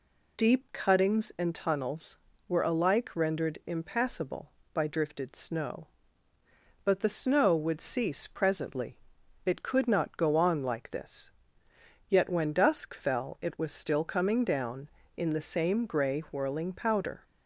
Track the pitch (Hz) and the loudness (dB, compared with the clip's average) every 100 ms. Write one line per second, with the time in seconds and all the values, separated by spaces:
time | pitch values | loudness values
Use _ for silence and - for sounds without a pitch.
0 | _ _ _ - 226 254 _ - - 190 | _ _ _ 2 4 4 _ -4 4 4
1 | 196 220 214 - 175 165 - 143 127 156 | 4 2 -2 -2 -2 -2 -2 0 -2 -6
2 | - - _ _ _ 175 - 165 175 214 | -10 -16 _ _ _ 0 2 2 2 2
3 | 240 170 160 160 160 156 - 165 165 233 | -2 -2 0 0 -2 -4 -6 -6 -4 -4
4 | 247 - 139 - - _ _ - 151 160 | -4 -4 -6 -6 -12 _ _ -4 -2 -2
5 | 151 - 131 - - 165 139 - 156 _ | -4 -4 -10 -8 -6 -4 -4 -8 -14 _
6 | _ _ _ _ _ _ _ _ - 190 | _ _ _ _ _ _ _ _ 0 2
7 | 214 - 254 294 226 165 156 156 - - | 0 0 2 4 6 4 0 -2 0 0
8 | 220 143 - - 190 190 139 127 123 - | -2 -4 -10 0 0 2 -4 -4 -6 -8
9 | - - - - - 170 - 262 254 196 | -20 -20 -20 -6 -2 -2 0 0 2 2
10 | - - 156 151 175 156 131 117 - - | 0 0 2 4 4 2 -2 -4 -6 -10
11 | - - - _ _ _ _ _ - _ | -8 -12 -12 _ _ _ _ _ -20 _
12 | _ 190 - 175 151 151 233 311 - - | _ 2 2 0 0 4 4 2 -8 -4
13 | 147 127 135 - 170 - 160 - - 147 | -2 -2 -4 -6 -8 -4 -6 -6 0 0
14 | 160 185 185 233 226 143 123 131 143 _ | 0 0 0 0 0 0 -2 -6 -14 _
15 | _ - 170 156 - 175 165 214 226 151 | _ -4 -2 0 0 0 2 0 0 0
16 | 139 143 160 143 135 147 175 180 233 214 | 0 -2 -6 -4 -4 -2 -6 -2 0 0
17 | 180 - _ _ | -2 -10 _ _